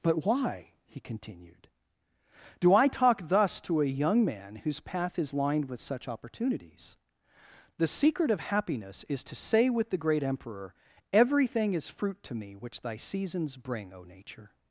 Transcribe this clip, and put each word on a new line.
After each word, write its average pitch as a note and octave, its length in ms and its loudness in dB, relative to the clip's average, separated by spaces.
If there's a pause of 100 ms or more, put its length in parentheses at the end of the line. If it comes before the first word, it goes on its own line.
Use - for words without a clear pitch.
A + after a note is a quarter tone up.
"But E3 240 2
why," F#3+ 480 -2 (120)
he - 140 -14
continued, F2 680 -12 (880)
"do F3+ 140 6
I A#3+ 140 6
talk A#3+ 400 4
thus F#3+ 340 2
to D#3+ 200 2
a D3 40 4
young D3 400 2
man G#2 320 -6
whose D3+ 220 -4
path F3+ 400 -4
is D3 140 -2
lined C#3+ 360 0
with B2+ 100 -8
such - 280 -6
opportunities? B2 880 -6 (800)
The E3 100 2
secret D#4 440 2
of G3 80 2
happiness B2 680 -2
is C#3 200 -4
to - 100 -12
say A#3 340 4
with A#3 200 0
the F#3 80 0
great D#3 260 2
Emperor, G#2+ 500 -6 (400)
'Everything A#3 600 4
is E3 160 -2
fruit G3 340 -4
to - 120 -8
me G2+ 200 -8
which A2 260 -12
thy A#2 140 -6
seasons E3+ 640 -4
bring, A2 360 -6
O F#2 100 -12
Nature.'" F#2 480 -18 (180)